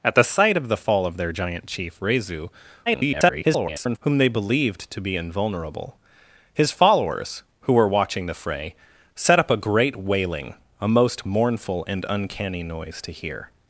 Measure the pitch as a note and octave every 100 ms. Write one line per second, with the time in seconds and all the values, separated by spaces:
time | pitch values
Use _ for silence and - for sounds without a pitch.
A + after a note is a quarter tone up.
0 | A#2+ B2 A#2+ - G#3+ F3+ B2 A2 - G2+
1 | F2+ F2 E2+ E2+ F2+ F2 - - E2+ -
2 | G2 B2 F#2 D#2+ D#2+ - - - - A3+
3 | C#3+ - F3 - D#3 D#3 F#2+ F2 B2 A#2
4 | D3 C#3+ C3 A2+ G2+ C3+ B2+ F#2 - -
5 | F#2+ F2+ E2+ F#2 G#2+ F#2 D#2 - - _
6 | _ _ _ _ _ - D3+ - F#3 G3
7 | F#2 G#1 - - _ _ - A#2+ G#2 G2+
8 | F#2+ G#2 F2+ D#2+ E2+ C#2+ D#2 _ _ _
9 | _ - - F3 D#3 A2 G#2 G#2+ C3+ G2+
10 | F#2+ G2 F#2 D#2 B1+ - _ _ G#2 A#2
11 | B2 - F#2+ G#2 A#2+ A2+ - F2+ E2 G2
12 | - G2+ G2 - G2+ F2+ E2+ E2 D#2+ -
13 | - E2+ D#2+ B1 - _